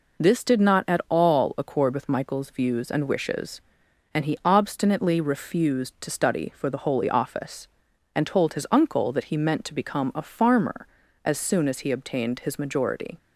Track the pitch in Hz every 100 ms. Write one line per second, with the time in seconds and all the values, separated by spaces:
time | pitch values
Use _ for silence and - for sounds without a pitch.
0 | _ _ 160 247 - 240 202 190 - 175
1 | - 165 175 147 104 - - - 135 135
2 | - 131 135 135 139 - 123 120 123 151
3 | 139 135 - - - - _ _ _ _
4 | _ 151 143 147 175 202 208 - 202 202
5 | 180 170 147 139 - 170 156 131 127 _
6 | - - 135 110 78 _ 143 135 156 127
7 | - 120 123 - - - - _ _ _
8 | _ - 151 202 160 - - 254 311 -
9 | 113 123 - 156 156 156 - 147 - 147
10 | 131 - - - 233 247 147 - - _
11 | _ _ - 143 - 190 143 131 143 127
12 | - 131 117 127 - - 143 143 120 -
13 | - - _